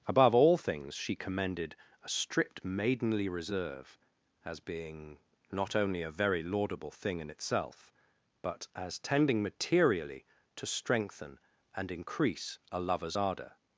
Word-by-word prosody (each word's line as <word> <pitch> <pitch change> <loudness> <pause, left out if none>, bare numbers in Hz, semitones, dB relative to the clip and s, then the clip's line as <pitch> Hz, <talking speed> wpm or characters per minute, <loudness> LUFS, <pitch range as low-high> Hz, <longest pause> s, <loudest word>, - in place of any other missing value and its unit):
Above 130 -3 +8
all 160 +9 +9
things 75 - -5
she - - -3
commended 95 -4 -3 0.3
a - - -12
strict - - 0
maidenly 105 +1 +1
reserve, 85 -6 -5 0.4
as - - -8
being 80 -2 -10 0.3
not 95 +1 -2
only 100 -4 +2
a 80 -1 -5
very 95 +1 +2
laudable 100 +5 -3
thing 85 - -4
in 75 -2 -9
itself, 75 - -4 0.5
but - - -6
as 90 -2 -6
tending 140 -6 +3
materially 135 - +2 0.3
to - - -8
strengthen 100 - -2 0.4
and 95 -1 -5
increase 85 -1 -2
a 90 - -3
lover's 90 0 -1
ardour. 100 -2 -1
95 Hz, 130 wpm, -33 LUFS, 85-105 Hz, 0.5 s, all